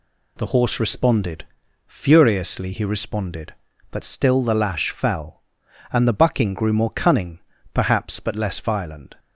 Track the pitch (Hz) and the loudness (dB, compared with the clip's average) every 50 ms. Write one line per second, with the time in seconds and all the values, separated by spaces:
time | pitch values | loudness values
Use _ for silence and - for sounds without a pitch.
0 | _ _ _ _ _ _ _ - 107 95 - 123 123 113 - - 90 - - - | _ _ _ _ _ _ _ -6 -6 0 2 2 2 2 0 0 0 -2 -2 0
1 | - 127 120 107 92 90 80 - - _ _ _ _ _ _ _ _ _ - - | 2 2 2 2 0 -4 -8 -10 -14 _ _ _ _ _ _ _ _ _ -20 -6
2 | - 135 151 165 147 117 104 95 87 - - - 92 92 92 - 110 98 104 104 | 2 6 6 8 8 6 4 2 -2 -4 -4 -6 -6 -8 -6 -4 -4 -2 -2 -4
3 | - - - 107 98 90 85 82 78 - - _ _ _ _ _ _ - - - | -4 -4 -4 -6 -6 -6 -8 -10 -12 -12 -16 _ _ _ _ _ _ -10 -8 -6
4 | - - - - - 131 131 131 123 117 107 110 107 101 85 - - - - - | -4 -4 -2 0 2 2 2 2 2 2 2 2 0 0 -2 -4 -6 -6 -4 -2
5 | - 120 98 80 76 - - _ _ _ _ _ _ _ _ - - - - 120 | -2 -2 -2 -2 -6 -12 -16 _ _ _ _ _ _ _ _ -20 -14 -4 0 2
6 | 120 120 107 - 160 156 - - 120 98 95 - 110 110 107 107 113 113 _ - | 2 2 4 4 2 2 4 0 -2 -2 0 -2 0 0 2 0 0 -2 _ 0
7 | - 175 156 110 90 85 82 - - _ _ _ _ - _ 127 107 - 123 101 | 2 2 2 2 -2 -6 -14 -18 -20 _ _ _ _ -6 _ -2 0 2 0 0
8 | - - - - - 113 101 107 110 95 - - - 113 107 101 92 78 76 73 | 0 -4 -8 -4 -4 -6 -4 -2 -4 -4 -4 -4 -4 -4 -4 -4 -4 -8 -12 -14
9 | 67 - - _ _ _ _ | -16 -18 -20 _ _ _ _